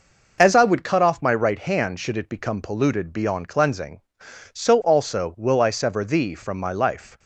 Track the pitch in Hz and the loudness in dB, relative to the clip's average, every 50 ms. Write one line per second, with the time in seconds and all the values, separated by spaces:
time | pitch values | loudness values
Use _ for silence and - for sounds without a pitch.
0 | _ _ _ _ _ _ _ - 175 196 190 240 240 214 180 - - - 196 185 | _ _ _ _ _ _ _ 4 4 6 6 6 4 4 2 -2 0 -2 0 2
1 | 175 175 160 - - 131 117 110 117 107 104 92 - 170 196 175 117 95 90 90 | 2 2 2 0 0 0 0 2 2 0 -2 -2 -4 -2 -2 -2 -2 -2 -4 -6
2 | - - 107 107 101 _ 113 - - 123 107 98 92 - 104 110 131 143 113 104 | -6 -6 -6 -6 -6 _ -12 -8 -6 -6 -6 -6 -6 -8 -4 0 0 0 0 -2
3 | 90 82 80 110 107 107 95 90 85 - - 147 151 147 117 95 82 73 80 - | -6 -6 -6 -4 -2 -2 -4 -4 -8 -4 0 0 0 0 0 -6 -10 -12 -12 -20
4 | _ _ _ _ - - - - - - _ - - - 233 233 - 170 156 147 | _ _ _ _ -20 -20 -20 -20 -20 -20 _ -4 2 2 4 4 4 4 2 2
5 | 131 - - 101 90 82 85 107 107 127 131 123 117 113 104 - - 117 95 107 | 2 0 -4 -4 -4 -4 -6 -4 -2 0 2 2 2 2 0 -2 -4 -2 -2 -2
6 | 104 104 147 170 131 98 82 - - - 98 95 92 92 92 98 127 120 - - | -4 0 -2 -2 -2 -2 -8 -10 -10 -8 -8 -6 -6 -6 -2 -2 -2 -2 -2 -6
7 | - - - _ _ | -16 -20 -20 _ _